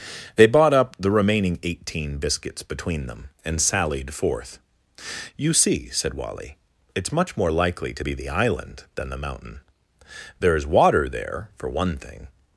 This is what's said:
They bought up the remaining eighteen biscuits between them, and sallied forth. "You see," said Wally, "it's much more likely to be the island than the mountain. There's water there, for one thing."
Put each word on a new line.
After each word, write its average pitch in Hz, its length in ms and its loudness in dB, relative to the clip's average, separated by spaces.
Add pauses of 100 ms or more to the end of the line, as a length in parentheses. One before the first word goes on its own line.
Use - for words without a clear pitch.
(340)
They 113 120 12
bought 147 260 6
up 131 260 4
the 98 120 2
remaining 101 520 2
eighteen 78 540 -6
biscuits - 460 -6
between 78 420 -6
them, 58 240 -14 (160)
and 82 160 -2
sallied 73 540 -2
forth. 67 420 -4 (800)
"You 151 160 0
see," 123 380 2
said - 240 -4
Wally, 53 420 -10 (380)
"it's - 180 -4
much 170 240 0
more 90 160 2
likely 82 400 0
to - 120 -8
be 71 120 -2
the 65 160 -8
island 90 540 -2 (100)
than 67 160 -6
the 65 80 -8
mountain. 64 440 -10 (760)
There's 78 300 2
water 85 420 4
there, 62 480 -8
for 67 100 -8
one 80 300 -2
thing." 58 300 -16 (300)